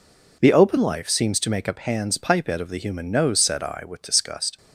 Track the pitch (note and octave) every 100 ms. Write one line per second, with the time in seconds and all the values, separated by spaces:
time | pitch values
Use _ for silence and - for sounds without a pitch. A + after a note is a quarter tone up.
0 | _ _ _ _ C3+ D3 G3 C4 F3 D#2+
1 | - - A2+ G2+ A2+ G#2 F#2 F#2+ - A2+
2 | G#2 - - F3 D#3+ E2+ F2 F2+ G#2 F2
3 | F2 A#2+ D#3 G2 - C#2+ D2 D2 E2+ F2+
4 | - - - - - - _